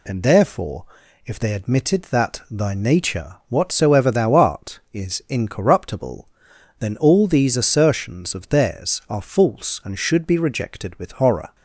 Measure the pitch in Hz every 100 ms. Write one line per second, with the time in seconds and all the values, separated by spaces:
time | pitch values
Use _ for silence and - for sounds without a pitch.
0 | - 95 113 180 196 - 85 64 - _
1 | _ _ - 110 110 101 107 131 - 190
2 | - 123 113 - _ 104 104 98 110 170
3 | - 87 71 - _ 123 180 - 151 143
4 | 127 117 113 151 113 73 - - _ 104
5 | 95 - _ 135 110 - 101 180 - -
6 | 64 60 - _ _ _ _ _ 110 107
7 | 151 185 208 151 135 123 - 147 156 -
8 | - 90 87 95 - 147 113 - - -
9 | _ 107 - - 175 - - - 98 98
10 | - 165 165 170 165 - - - - -
11 | - - 131 87 - _